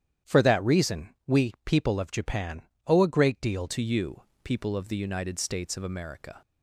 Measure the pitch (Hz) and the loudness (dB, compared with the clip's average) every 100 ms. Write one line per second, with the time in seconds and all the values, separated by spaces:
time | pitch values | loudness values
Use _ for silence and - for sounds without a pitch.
0 | _ _ _ 147 131 104 104 170 151 82 | _ _ _ 4 6 4 4 2 2 -4
1 | 78 _ - 139 123 - - 156 127 98 | -10 _ 0 2 0 -6 0 0 2 -2
2 | 92 - - 107 87 80 _ _ - 165 | -4 -6 -4 -6 -6 -10 _ _ 2 4
3 | 185 151 139 - 120 95 90 - 113 117 | 4 4 2 2 -4 -4 -4 -4 -2 -2
4 | 82 - _ _ - 123 107 101 98 104 | -2 -8 _ _ -6 -4 -2 -4 -4 -6
5 | 101 95 92 90 - 92 90 - 92 92 | -4 -4 -6 -6 -6 -6 -6 -8 -6 -8
6 | 82 73 - - _ _ | -10 -14 -16 -20 _ _